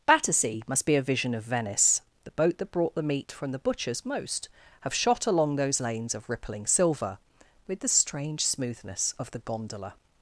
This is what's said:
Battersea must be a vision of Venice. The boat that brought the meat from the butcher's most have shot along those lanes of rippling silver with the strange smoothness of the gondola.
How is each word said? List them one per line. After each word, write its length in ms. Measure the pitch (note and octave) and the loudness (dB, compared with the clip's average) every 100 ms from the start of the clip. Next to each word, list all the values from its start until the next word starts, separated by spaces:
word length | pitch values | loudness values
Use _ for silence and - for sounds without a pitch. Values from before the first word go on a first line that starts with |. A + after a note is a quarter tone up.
Battersea 560 | - D#4 - - B2 A2 A2+ | 8 6 6 2 0 -4 -2
must 180 | - | 0
be 100 | - | 4
a 60 | D3 | 4
vision 320 | C3 C3 B2+ | 4 0 0
of 100 | A#2 | -2
Venice. 580 | A2 A#2+ G#2+ G2+ - - _ _ | -2 -2 -2 2 2 2 _ _
The 80 | - | -10
boat 260 | - E3+ - | 2 2 2
that 140 | F#3+ | -4
brought 240 | F3+ E3 | 0 0
the 80 | - | 0
meat 280 | D3+ C#3+ - | -2 -4 -6
from 200 | - C#3+ | -8 -6
the 80 | C3+ | -2
butcher's 460 | B3+ B3+ C3 A#2+ | -2 -2 -4 -6
most 440 | B3 C#4 - - - _ - - | -6 -8 -6 -8 -8 _ -20 -10
have 120 | C3 | -6
shot 340 | - - - - | 0 2 2 2
along 280 | E3+ D3+ | 2 2
those 240 | C#3+ C#3 C#3 | 2 0 0
lanes 340 | A#2+ A2+ A#2 | -2 -4 -4
of 160 | G#2+ - | -8 -6
rippling 360 | A#2 - G#2 | -6 -6 -8
silver 520 | G#2+ - F3 D3+ G2+ G2 _ _ - _ - | 0 2 2 2 -4 -8 _ _ -20 _ -10
with 120 | F#3+ | -6
the 80 | C4 | 2
strange 580 | - - D3 D3+ D3+ | 2 2 -4 -6 -2
smoothness 680 | - - B2 A#2 G2+ F#2+ - - | -2 -2 -4 -6 -10 -4 -4 -4
of 120 | B2+ | -10
the 80 | A#2+ | -8
gondola. 540 | - A2 A2 G#2+ F#2+ - _ _ | -6 -6 -6 -10 -12 -14 _ _